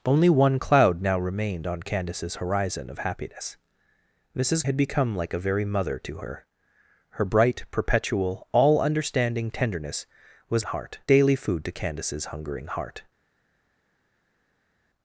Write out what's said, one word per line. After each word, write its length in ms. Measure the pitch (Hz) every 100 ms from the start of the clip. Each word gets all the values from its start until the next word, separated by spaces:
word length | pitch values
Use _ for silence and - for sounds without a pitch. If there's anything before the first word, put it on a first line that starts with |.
Only 260 | - 147 175
one 280 | 139 139 135
cloud 420 | - 143 107 85
now 200 | 98 95
remained 480 | 90 98 107 87 85
on 160 | 87
Candace's 540 | - 101 90 - 85 -
horizon 520 | 90 101 98 80 65
of 100 | 71
happiness. 580 | 92 - - - - - _ _ _ _ _ _ _
Missus 300 | 131 123 165
Had 160 | 139 135
become 380 | 139 - 123
like 180 | 98 82
a 60 | 87
very 260 | 95 101
mother 340 | 101 101 85 65
to 180 | - 78
her. 280 | - 69 _ _ _ _ _ _ _
Her 160 | -
bright, 400 | 98 107 123 - -
perpetual, 800 | - - 117 - 104 92 95 -
all 260 | 117 143 151
understanding 720 | 143 156 151 135 120 117 113
tenderness 540 | - 120 87 73 - - _ - - _
was 160 | -
heart 380 | - 78 - - -
daily 300 | 139 139 139
food 260 | - 85
to 60 | 80
Candace's 560 | - 87 73 - 76 -
hungering 400 | 76 76 67 69
heart. 380 | - 65 - _ _ _ _ _ _ _ _ _ _ _ _ _ _ _ _ _ _ _ _